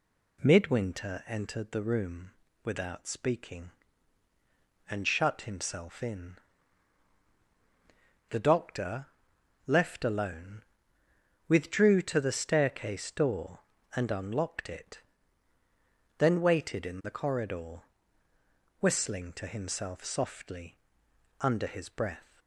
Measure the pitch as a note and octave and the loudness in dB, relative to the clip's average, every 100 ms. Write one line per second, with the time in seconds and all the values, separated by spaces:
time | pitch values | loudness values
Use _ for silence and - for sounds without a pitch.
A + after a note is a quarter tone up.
0 | _ _ _ _ C3 F#3+ G3 B2 F#2+ - | _ _ _ _ 8 8 8 2 2 -4
1 | G#2 F2+ - A2 G2+ A2+ G#2+ A2+ G#2 A#2 | -8 -8 -6 -6 -4 -6 -4 -2 0 0
2 | F#2 E2+ F2+ _ _ _ - F#2+ F2+ E2+ | -2 -8 -14 _ _ _ -6 -6 -6 -8
3 | - - C3 A#2 - F2 F2 _ _ _ | -10 -4 -4 -4 -8 -14 -14 _ _ _
4 | _ _ _ _ _ _ _ _ - G2+ | _ _ _ _ _ _ _ _ -8 -2
5 | F#2+ - D#3 - - F#2+ - F2+ F2 - | 0 2 0 0 -10 -8 -8 -8 -12 -6
6 | B2 G2 F2 F2+ _ _ _ _ _ _ | -6 -6 -12 -16 _ _ _ _ _ _
7 | _ _ _ _ _ _ _ _ _ _ | _ _ _ _ _ _ _ _ _ _
8 | _ _ _ A#2 C3+ E3+ - - F#2 A#2 | _ _ _ 2 4 4 2 -8 -6 -6
9 | C#3 _ _ _ _ _ - D3+ E3 - | -10 _ _ _ _ _ 2 2 2 -2
10 | B2 G#2+ G2+ E2+ F#2 G#2+ _ _ _ _ | -2 0 -2 -6 -14 -16 _ _ _ _
11 | _ _ _ _ _ D#3+ - - G#3 F#3+ | _ _ _ _ _ 2 2 6 8 8
12 | - D#3 C3+ - - D#3 C#3 - A2 G2 | 4 0 0 -2 2 4 4 0 -6 -6
13 | - - C#3+ F#2+ D#2+ - _ _ _ - | -8 0 0 0 -8 -14 _ _ _ -4
14 | A#2+ G2 F#2+ A#2 D#3+ - - E2+ - - | -2 -2 -2 -2 -2 -6 -10 -12 -14 -20
15 | _ _ _ _ _ _ _ _ _ _ | _ _ _ _ _ _ _ _ _ _
16 | _ _ D3+ F3 F3 E3 - G2+ F2+ F2+ | _ _ 4 6 4 2 0 -8 -6 -8
17 | G#2 - D3 C3 G#2 F2+ E2 E2 _ _ | -10 -4 -2 -2 -4 -6 -8 -14 _ _
18 | _ _ _ _ _ _ _ _ F#3+ - | _ _ _ _ _ _ _ _ 0 0
19 | - F#2+ F2 - F#2+ G#2+ F#2 - G2 F2+ | -4 -6 -8 -10 -8 -8 -6 -6 -6 -8
20 | - - B2+ - - F2+ E2+ _ _ _ | -6 -4 -4 -6 -14 -12 -14 _ _ _
21 | _ _ _ _ C3+ A2 - G2 - - | _ _ _ _ 0 0 -2 -6 -12 -4
22 | G#2+ E2 _ _ | -4 -4 _ _